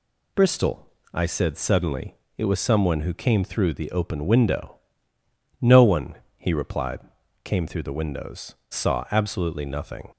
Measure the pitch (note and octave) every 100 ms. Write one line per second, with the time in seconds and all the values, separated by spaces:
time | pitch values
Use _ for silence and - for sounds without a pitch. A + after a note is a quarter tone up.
0 | _ _ _ - G3 - E2+ G#1 - _
1 | _ E2 F2 - E2+ D2 - F#2+ E2 C2+
2 | - _ _ - G#2+ F#2+ - G#2+ F#2+ D#2
3 | D#2+ E2 - G#2+ F2+ - F2+ D2+ D#2 F2+
4 | F2 D2 D#2 A#2+ G#2+ - - - _ _
5 | _ _ _ _ _ _ A#2+ B2+ A#2 E2
6 | C2+ - _ _ F#2 D#2 C#2 - C2 C2
7 | - _ _ _ - G2 E2 E2 D2 C#2+
8 | D#2+ C2 - - - _ _ - F#2+ B1
9 | - G#2 G#2+ - E2+ D2+ C#2 C#2+ D2 A1
10 | -